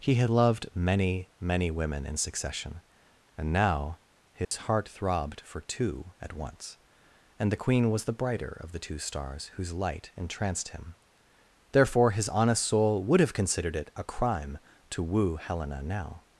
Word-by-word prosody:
He 140 - +4
had 120 -1 +4
loved 120 0 +4
many 95 0 +1
many 90 -1 +1
women 75 -3 -3
in 75 - -7
succession, 75 +1 -3 0.6
and 80 +1 -3
now 85 -5 +2 0.3
his - - -3 0.2
heart 110 -2 +2
throbbed 85 -7 -3
for - - -12
two 90 - -4
at - - -11
once, - - -10 0.6
and 105 -1 +1
the 105 - -2
Queen 125 -3 +4
was 110 0 0
the 115 0 -3
brighter 125 -4 -3
of 80 - -13
the 85 - -8
two 80 -2 -8
stars 70 0 -6
whose 90 -3 -6
light 90 -2 -5
entranced 90 +1 -3
him. 85 +1 -14 0.8
Therefore 120 -3 +7
his 110 0 0
honest 115 +1 +4
soul 110 -2 +4
would 175 - +6
have 160 - +5
considered 85 -5 0
it 75 -2 -5
a - - -7
crime 85 - -3 0.3
to - - -3
woo 90 -1 +1
Helena 75 -4 -6
now. 85 +2 -7
95 Hz, 165 wpm, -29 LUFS, 80-110 Hz, 0.8 s, Therefore